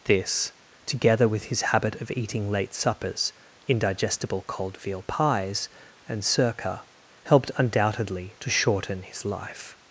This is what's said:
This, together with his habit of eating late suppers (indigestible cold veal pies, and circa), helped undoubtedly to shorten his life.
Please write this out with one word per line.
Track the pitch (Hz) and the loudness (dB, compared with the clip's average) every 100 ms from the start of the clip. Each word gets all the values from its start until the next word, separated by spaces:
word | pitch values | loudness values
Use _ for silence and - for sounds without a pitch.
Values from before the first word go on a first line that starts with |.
This, | - 98 92 - - - - - | 4 2 2 -4 -4 -8 -20 -16
together | - 127 120 113 113 | -8 2 4 6 4
with | 107 | 2
his | - 110 - | -2 -4 2
habit | 110 107 - | 2 0 -4
of | 117 | -6
eating | - 113 113 101 | -6 -4 -4 -2
late | 101 95 | -2 -4
suppers | - 123 110 95 - - - - - - | -2 -2 0 -6 -4 -4 -6 -20 -12 0
(indigestible | 117 104 98 107 - 120 95 | 2 2 0 -2 -2 -4 -4
cold | - - 95 95 | -6 -6 -6 -6
veal | 98 95 | -8 -6
pies, | - - 151 113 95 101 - - - - - | -6 0 2 2 -2 -6 -8 -14 -20 -20 -8
and | 110 | -4
circa), | 98 - 120 - 92 98 - - - - | 0 2 2 0 -6 -6 -12 -20 -20 -20
helped | - 143 - - | 6 6 6 0
undoubtedly | 123 110 107 104 101 92 92 - | 2 4 2 2 -4 -4 -8 -10
to | 123 | -2
shorten | - - 98 - 92 | 2 2 2 -2 -8
his | 92 - | -8 -8
life. | 104 92 90 - - - - | -6 -6 -8 -12 -16 -20 -20